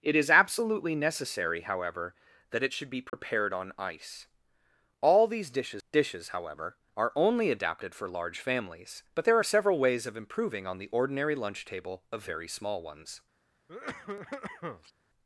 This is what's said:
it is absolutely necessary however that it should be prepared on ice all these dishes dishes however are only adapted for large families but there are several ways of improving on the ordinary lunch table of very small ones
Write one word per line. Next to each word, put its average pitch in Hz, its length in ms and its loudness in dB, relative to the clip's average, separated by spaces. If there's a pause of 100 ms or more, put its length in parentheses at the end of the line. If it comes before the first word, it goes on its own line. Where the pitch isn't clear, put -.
it 151 140 0
is 151 160 4
absolutely 190 640 4
necessary 104 680 -2
however 87 540 -4 (340)
that 117 140 -2
it 135 100 -2
should 143 160 -8
be 127 120 -6
prepared 104 520 -2
on 92 240 -6
ice - 500 -10 (720)
all 196 280 8
these 208 240 -6
dishes 120 300 -4 (100)
dishes 139 380 2
however 80 460 -8 (220)
are 113 180 2
only 214 360 4
adapted 95 420 -2
for 98 160 -8
large 87 300 -4
families 92 640 -4 (120)
but 165 100 -2
there 226 140 8
are 214 60 4
several 202 340 4
ways 127 300 4
of 107 80 -10
improving 110 500 -4
on 92 120 -4
the 95 120 -10
ordinary 139 460 0
lunch 104 300 -6
table 92 380 -8 (100)
of 107 120 -10
very 82 220 -6
small 101 340 -6
ones 78 400 -14 (2000)